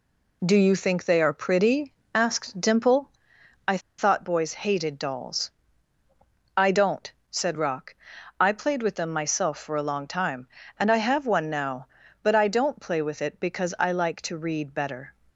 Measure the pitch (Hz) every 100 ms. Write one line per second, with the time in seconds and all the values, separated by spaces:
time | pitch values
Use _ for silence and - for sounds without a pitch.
0 | _ _ _ _ 180 202 190 190 196 180
1 | - 170 156 151 - 185 214 277 285 _
2 | _ 220 233 - - 185 220 226 247 262
3 | 277 _ _ _ - _ - 190 _ -
4 | 208 - - 170 160 - 208 196 160 143
5 | 143 127 - - - _ _ _ _ _
6 | _ _ _ _ _ - 196 185 196 156
7 | - _ _ - 180 156 147 131 - _
8 | - - - _ 190 208 294 285 220 -
9 | 165 156 151 - 180 147 - 151 147 143
10 | 143 180 185 127 127 - - _ 202 226
11 | 220 285 262 185 156 147 139 131 - _
12 | - _ 208 214 214 226 285 - - 165
13 | 151 147 147 _ 180 - 180 185 180 180
14 | 170 165 - 165 165 156 147 143 143 127
15 | 139 _ _